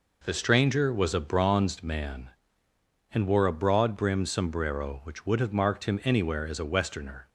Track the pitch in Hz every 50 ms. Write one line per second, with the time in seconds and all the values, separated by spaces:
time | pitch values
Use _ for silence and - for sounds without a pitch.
0 | _ _ _ _ - - 90 - - - 120 123 139 139 120 143 143 135 123 101
1 | 92 80 - 87 73 - - 90 92 98 101 101 98 92 - - 87 80 78 78
2 | 73 69 67 65 62 - _ _ _ _ _ _ _ _ _ _ _ _ _ _
3 | _ _ - 113 101 92 101 101 98 92 82 80 95 98 98 104 117 117 101 98
4 | 104 98 95 98 92 - - - 92 82 78 85 80 76 71 71 71 69 69 69
5 | 71 73 73 - _ 98 110 117 127 107 101 101 98 101 98 - - - 101 98
6 | - 131 127 113 90 80 80 76 78 80 78 - 82 73 85 95 87 - - 85
7 | 71 69 67 65 - _